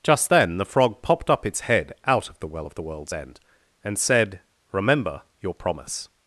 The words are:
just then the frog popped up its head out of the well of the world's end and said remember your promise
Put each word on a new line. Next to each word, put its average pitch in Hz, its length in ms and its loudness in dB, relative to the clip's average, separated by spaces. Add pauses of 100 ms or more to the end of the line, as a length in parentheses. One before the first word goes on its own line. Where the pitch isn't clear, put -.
just - 260 2
then 101 280 4
the 98 80 -2
frog 123 360 2
popped - 280 0
up - 160 2
its - 160 -4
head 98 320 0 (120)
out 127 240 0
of - 100 -20
the - 80 -10
well 80 200 -8
of 82 120 -14
the - 60 -8
world's 78 320 -10
end 71 280 -10 (420)
and 104 160 -4
said 110 440 2 (320)
remember 98 480 0 (180)
your 90 140 -6
promise - 560 -6 (180)